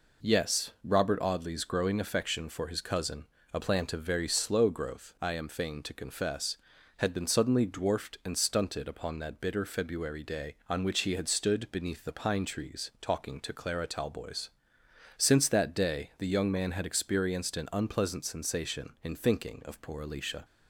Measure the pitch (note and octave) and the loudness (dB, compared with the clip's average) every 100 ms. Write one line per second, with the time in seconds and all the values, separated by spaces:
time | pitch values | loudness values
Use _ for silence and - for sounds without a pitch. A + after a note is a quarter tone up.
0 | _ _ G#2 G#2+ D#2+ - - - E2+ G2 | _ _ 4 4 4 -2 -2 -10 4 4
1 | G2 G#2 F#2+ F2+ E2 E2 - F2+ F#2 G2+ | 6 4 2 0 -2 -6 -2 2 2 2
2 | G2+ F#2 - - D#2+ - D#2 E2 - F#2 | 0 -2 0 -4 -4 -6 -4 -6 -2 -2
3 | D#2+ D2+ - _ _ E2 - F#2+ F2 E2 | 0 -6 -12 _ _ -4 2 2 2 -4
4 | D#2+ F2 E2 - - G#2+ A2+ D#2 C2 - | 0 0 2 0 2 6 6 4 -6 -6
5 | - _ F2 E2+ D#2 - E2 D2+ - - | -16 _ -4 -2 -6 -4 -4 -4 -10 -10
6 | - - F2 C#2+ - - _ - - - | -12 -4 -4 -2 -6 -6 _ -20 -20 -2
7 | F#2+ F2+ E2+ - A2+ B2 G#2 F2+ F#2+ G#2 | 0 0 2 4 6 4 4 2 2 2
8 | - - F#2 E2+ - G#2+ F#2+ D#2+ C#2 - | -2 -10 -6 0 2 2 0 -4 -6 -6
9 | E2+ D#2+ D2+ C2+ F#2 G2 F#2+ - E2+ E2+ | -6 -4 -6 -4 -2 -2 -2 -4 -4 -4
10 | D#2+ D2+ D#2 D#2 C#2+ - - F2+ F#2+ F2+ | -4 -6 -6 -6 -6 -10 -4 0 2 2
11 | G2 F2+ D#2+ - G#2 G#2 A#2 F#2+ F2 D#2+ | 0 0 0 2 4 2 0 -4 -4 -4
12 | - - A2 G2+ F#2 - C#2+ - - _ | -8 -2 0 0 0 -4 -8 -8 -10 _
13 | - F2 - C#2 - - F2 F2 E2 - | -2 -2 -2 -10 -10 -6 -4 -4 -4 -4
14 | D2 - - - - _ _ _ _ - | -6 -6 -8 -10 -10 _ _ _ _ -20
15 | - - - C3+ - G#2+ - F#2 F2+ D2 | -20 0 6 6 8 4 4 2 0 0
16 | D2 - F#2+ G2 G2+ F#2+ F#2 F2+ F2 - | -6 -4 2 4 4 2 0 -2 -2 -2
17 | - G2 F#2 F2+ - - - G2 G#2+ - | 2 2 2 0 -2 -4 -4 -2 0 2
18 | F#2+ F2 - D#2+ D#2 F2+ D#2 - - - | 0 0 -6 -6 -2 -2 -2 -6 -8 -10
19 | E2 E2+ A#2+ G#2+ - - - - - D2+ | -8 2 4 4 0 -10 -12 -12 -10 -8
20 | D2 C#2+ - D#2 - _ | -6 -6 -6 -6 -12 _